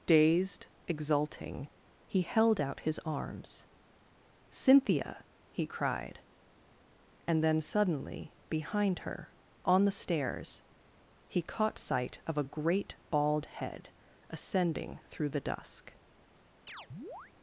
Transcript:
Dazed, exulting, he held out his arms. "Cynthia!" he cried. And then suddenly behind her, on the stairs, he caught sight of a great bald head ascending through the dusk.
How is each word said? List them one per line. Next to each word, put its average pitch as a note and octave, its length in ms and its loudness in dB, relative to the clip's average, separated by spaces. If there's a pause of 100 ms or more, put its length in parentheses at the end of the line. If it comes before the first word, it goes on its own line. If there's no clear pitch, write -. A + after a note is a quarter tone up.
Dazed, E3 600 4 (200)
exulting, D3 800 -2 (380)
he F#3 160 2
held A3+ 360 2
out C#3 220 -4
his D#3 240 0
arms. - 640 -6 (840)
"Cynthia!" - 760 4 (240)
he D#3 180 -4
cried. - 540 -4 (1040)
And D#3+ 160 2
then D#3 180 4
suddenly D#3+ 720 -2 (140)
behind F#3 500 0
her, - 340 -8 (300)
on F#3+ 220 6
the G3 120 2
stairs, - 680 -2 (640)
he - 160 -2
caught - 340 -2
sight - 480 -2
of D3 120 -2
a D3 60 0
great D#3+ 540 -2 (140)
bald D3+ 360 2
head - 440 -10 (400)
ascending E3 720 -2 (100)
through D3 200 -2
the C#3 120 -2
dusk. - 560 -6 (1400)